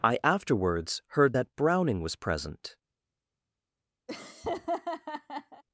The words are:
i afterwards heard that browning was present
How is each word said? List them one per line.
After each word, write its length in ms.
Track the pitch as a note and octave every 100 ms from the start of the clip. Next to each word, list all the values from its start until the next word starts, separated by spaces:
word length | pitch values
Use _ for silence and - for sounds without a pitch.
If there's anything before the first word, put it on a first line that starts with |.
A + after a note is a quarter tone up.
i 140 | A2+ A#2+
afterwards 800 | D3 G3 - A2+ F2+ E2+ D#2+ - _
heard 260 | - C#3
that 240 | B2+ B2+
browning 460 | - D3+ F3+ E3+ F#2+
was 160 | E2 -
present 600 | G2 D#2+ D#2 - - - _ _ _ _ _ _ _ _ _ _ _ _ - - - - A4+ F4 - E4 - D#4+ - D4+ _ D4 - B3 _